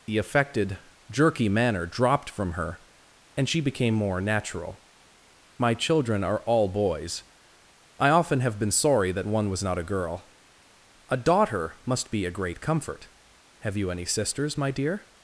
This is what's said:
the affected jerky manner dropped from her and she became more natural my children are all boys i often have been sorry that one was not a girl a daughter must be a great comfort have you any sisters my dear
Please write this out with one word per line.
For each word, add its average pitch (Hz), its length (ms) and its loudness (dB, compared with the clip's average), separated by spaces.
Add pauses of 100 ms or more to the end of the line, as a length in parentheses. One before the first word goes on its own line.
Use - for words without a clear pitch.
the 107 100 0
affected 104 600 0 (320)
jerky 131 380 2
manner 104 380 2
dropped 123 440 0
from 92 240 -4
her 82 280 -6 (560)
and 135 100 0
she 165 140 0
became 127 320 0
more 101 260 0
natural 101 640 -4 (760)
my 120 160 2
children 113 500 0
are 98 200 -2
all 113 240 2
boys 92 560 -2 (760)
i 139 100 4
often 160 300 4
have 120 180 0
been 104 140 0
sorry 110 400 4
that 92 160 -2
one 107 220 0
was 95 140 -2
not 90 140 0
a 87 60 -4
girl 90 520 -6 (720)
a 139 100 -2
daughter 127 580 2 (100)
must 123 240 -2
be 101 160 -2
a 90 60 -2
great 90 300 -6
comfort 151 480 -4 (500)
have 104 160 -6
you 98 140 -2
any 87 160 -6
sisters 135 500 -4
my 139 160 -2
dear 147 380 -4 (140)